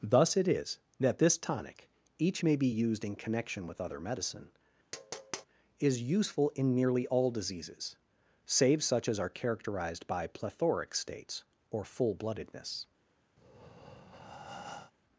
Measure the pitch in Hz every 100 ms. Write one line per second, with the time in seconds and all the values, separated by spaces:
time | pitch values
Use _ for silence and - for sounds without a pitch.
0 | 110 123 160 190 185 98 - - _ _
1 | 131 - 165 - - 127 73 - - _
2 | _ _ 160 - 165 143 131 110 117 107
3 | 104 101 - 113 117 - 85 87 87 73
4 | 90 131 - - - _ _ _ _ -
5 | - - - - - _ _ _ 143 120
6 | 120 196 208 - 147 - 135 123 127 123
7 | 127 127 127 117 95 90 80 - - -
8 | _ _ _ _ - - 131 156 - 120
9 | 117 104 87 - 123 113 - 98 85 85
10 | - 90 80 - 104 - 165 101 73 -
11 | - - - - _ _ _ 110 95 -
12 | 120 131 110 104 - 123 - - - _
13 | _ _ _ _ - - - - - -
14 | - - - - - - - - - _
15 | _